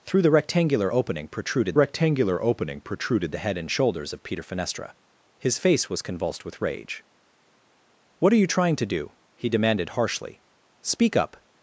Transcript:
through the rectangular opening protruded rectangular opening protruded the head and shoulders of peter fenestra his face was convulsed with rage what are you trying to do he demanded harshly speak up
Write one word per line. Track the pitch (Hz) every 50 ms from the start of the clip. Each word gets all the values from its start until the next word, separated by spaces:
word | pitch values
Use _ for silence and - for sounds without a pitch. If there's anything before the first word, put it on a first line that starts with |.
| _
through | - - 196 175
the | 156
rectangular | 151 156 - - - 175 170 151 139 113 98 92
opening | - 127 123 - 92 78 76
protruded | - - - - - - 135 107 92 82
rectangular | 147 143 - - - 160 160 151 131 120 95 90 90
opening | 110 117 113 - 110 76 69 71
protruded | _ - 101 - - - 127 104 87 78
the | 85 78
head | 82 101 95
and | 87 85 80
shoulders | - - 135 120 90 82 73 -
of | - 71
peter | _ - 98 80
fenestra | 80 - 95 90 87 - - - - - - _ _ _ _ _ _ _ _ _
his | - 131 117 -
face | - 185 165 131 - -
was | 92 -
convulsed | - - 92 82 92 82 78 - -
with | 87 - -
rage | 107 82 69 55 53 - - - _ _ _ _ _ _ _ _ _ _ _ _ _ _ _ _ _ _ _ _ _ _ _ _
what | 160 190
are | 226
you | 220 196
trying | 175 - 185 180 175 156
to | - 120
do | 98 101 80 73 - _ _ _ _ _
he | _ - 117
demanded | 107 107 107 110 110 101 - -
harshly | - 127 117 104 - - - - - _ _ _ _ _ _ _ _ _
speak | - - - - 233 226 -
up | 110 82 - - - _ _ _ _